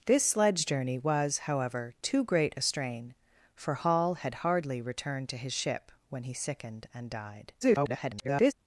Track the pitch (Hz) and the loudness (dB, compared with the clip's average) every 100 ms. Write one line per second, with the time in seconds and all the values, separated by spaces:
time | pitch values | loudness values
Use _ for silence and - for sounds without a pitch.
0 | - 277 - 214 208 175 - 139 127 127 | 6 4 4 4 4 4 0 0 0 -2
1 | 147 147 147 139 - 139 123 123 120 _ | 0 2 0 -2 -2 -2 -2 -4 -8 _
2 | - 269 240 175 151 - - - 131 117 | 0 0 4 2 2 0 -2 -2 -6 -8
3 | 120 - _ _ _ - - 139 170 165 | -12 -18 _ _ _ -8 -4 0 4 4
4 | 175 175 135 120 170 180 147 123 120 123 | 2 0 -4 -2 0 0 0 -6 -6 -6
5 | 143 135 131 123 131 - 151 120 - _ | -6 -6 -6 -8 -6 -2 -2 -4 -8 _
6 | _ 135 127 123 - 139 117 110 - 123 | _ -10 -8 -6 -6 -6 -10 -14 -14 -14
7 | 120 113 104 104 - _ 262 208 143 240 | -10 -10 -10 -14 -20 _ 4 4 4 0
8 | - 104 - 139 262 - | -4 -4 -2 4 4 4